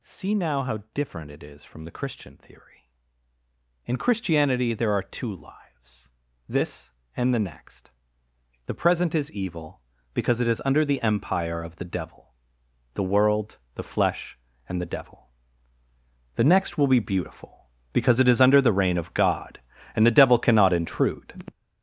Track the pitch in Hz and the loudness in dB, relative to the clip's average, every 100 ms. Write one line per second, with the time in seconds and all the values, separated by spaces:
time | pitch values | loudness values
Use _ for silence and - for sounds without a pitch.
0 | - - 190 214 170 143 127 110 - - | -18 -8 -4 -2 -2 -2 -4 -6 -6 -6
1 | 147 82 73 73 73 73 - - 80 - | -4 -6 -10 -12 -14 -16 -16 -12 -12 -8
2 | 135 - - - - - - - _ _ | -8 -8 -18 -20 -20 -20 -20 -20 _ _
3 | _ _ _ _ _ _ _ _ - 123 | _ _ _ _ _ _ _ _ -6 -2
4 | - 240 - 151 143 127 123 110 110 101 | 0 -2 0 0 2 0 0 0 0 0
5 | - - 117 92 - - - _ - - | -2 -8 -6 -6 -12 -20 -20 _ -20 -20
6 | - _ _ _ - 127 160 - - _ | -20 _ _ _ -4 -2 -2 -6 -18 _
7 | _ - 123 120 95 - - - _ _ | _ -2 0 0 -2 -6 -20 -20 _ _
8 | _ _ _ _ _ _ - 113 170 165 | _ _ _ _ _ _ -10 -2 0 0
9 | 170 160 139 101 95 85 80 - _ _ | 0 -2 -4 -6 -6 -6 -12 -16 _ _
10 | _ - 120 117 117 113 135 143 147 139 | _ -4 -2 0 0 0 0 0 0 0
11 | 113 104 - 92 85 85 82 - 90 87 | 0 0 -2 -2 -2 -4 -8 -10 -8 -6
12 | 80 - _ _ _ _ _ _ _ - | -8 -14 _ _ _ _ _ _ _ -6
13 | 95 101 107 107 104 - _ - - - | 0 2 2 0 -6 -16 _ -12 -6 0
14 | 95 - - - _ _ - 92 85 80 | 0 0 -16 -20 _ _ -6 -6 -4 -6
15 | - - _ _ _ _ _ _ _ _ | -10 -20 _ _ _ _ _ _ _ _
16 | _ _ _ - 123 190 - - 139 127 | _ _ _ 0 4 4 0 -2 2 2
17 | 107 95 85 - - - _ _ _ 123 | 2 -2 -2 -12 -20 -20 _ _ _ 0
18 | 127 117 123 117 131 139 127 95 92 90 | 2 4 4 4 6 6 4 2 2 0
19 | 82 - 95 78 78 - _ - - - | -2 0 0 0 -8 -20 _ -20 -8 2
20 | 113 117 131 120 - 110 95 87 85 - | 4 6 6 6 4 4 4 2 -2 -2
21 | 123 76 - - - _ _ _ | -2 -2 -14 -16 -16 _ _ _